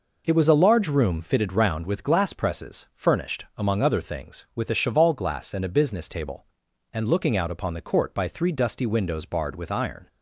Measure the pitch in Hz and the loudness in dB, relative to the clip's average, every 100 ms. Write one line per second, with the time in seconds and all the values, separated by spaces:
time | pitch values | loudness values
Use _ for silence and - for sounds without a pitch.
0 | _ _ - 160 151 151 190 233 180 143 | _ _ 0 4 6 6 6 6 4 4
1 | 107 82 80 127 101 92 107 78 85 101 | 4 2 0 0 2 2 2 2 -4 -4
2 | - 170 202 - 95 82 - - - _ | 0 2 0 0 -2 -2 -8 -10 -12 _
3 | - 113 65 - - - 101 98 139 101 | 2 2 -2 -10 -10 -4 -2 2 2 0
4 | - 69 - - - - 113 113 131 117 | -4 -10 -10 -16 -12 -8 -2 -2 0 2
5 | 170 139 87 69 - 95 92 107 147 98 | 2 2 -4 -4 -6 -4 -2 0 0 -2
6 | - 87 73 69 _ _ _ _ _ 110 | -6 -6 -8 -10 _ _ _ _ _ -4
7 | 110 180 160 104 85 85 92 82 - 185 | 0 0 2 0 -2 -4 -6 -6 -2 -2
8 | - - 90 - 180 147 120 - 120 110 | 0 -4 -4 -4 -6 -2 -2 -2 -2 0
9 | 90 80 73 85 76 78 82 104 117 - | -2 -4 -4 -4 -4 -6 -6 -4 -6 -8
10 | - _ | -20 _